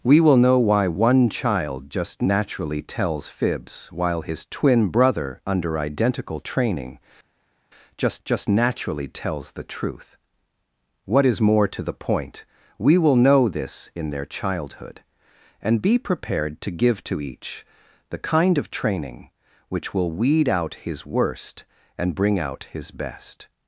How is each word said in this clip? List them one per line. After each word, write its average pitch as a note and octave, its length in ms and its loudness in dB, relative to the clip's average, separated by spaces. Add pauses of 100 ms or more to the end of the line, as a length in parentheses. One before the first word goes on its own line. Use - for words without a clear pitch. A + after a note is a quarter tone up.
We C#3+ 160 8
will D#3 180 8
know B2+ 200 6
why G#2 300 4
one A#2 420 4
child D2+ 600 -4
just - 320 -4
naturally F#2+ 580 0
tells E2 480 -4
fibs - 640 -4
while E2+ 300 -2
his D#2+ 280 -8
twin A#2+ 380 2
brother, E2 580 0
under E2+ 320 -2
identical D#2 640 -4
training, D2+ 580 -4 (1000)
just - 280 -2
just - 260 -2
naturally G2+ 600 0
tells D2+ 440 -6
the - 120 -10
truth. - 520 -8 (880)
What C3 220 2
is A2 140 2
more G#2+ 260 4
to - 160 -6
the C#2 100 -4
point C#2+ 520 -4 (340)
we D3 180 4
will D#3 200 4
know C3 320 6
this D#2 480 -6
in D#2 140 -4
their C#2+ 160 -6
childhood D2+ 760 -8 (580)
and A2 220 2
be A#3 160 4
prepared D#2+ 600 -2
to G2+ 100 -6
give G#2+ 340 0
to E2 160 -4
each - 460 -10 (440)
the - 80 -6
kind E3+ 380 2
of B2 140 -4
training C#2+ 600 -4 (380)
which - 240 -6
will F2+ 200 0
weed C3 360 2
out F2 260 -2
his D#2 300 -8
worst D#2 600 -4 (320)
and F2 180 -2
bring G2 240 2
out C#2 320 -6
his D2+ 220 -10
best. - 560 -12 (180)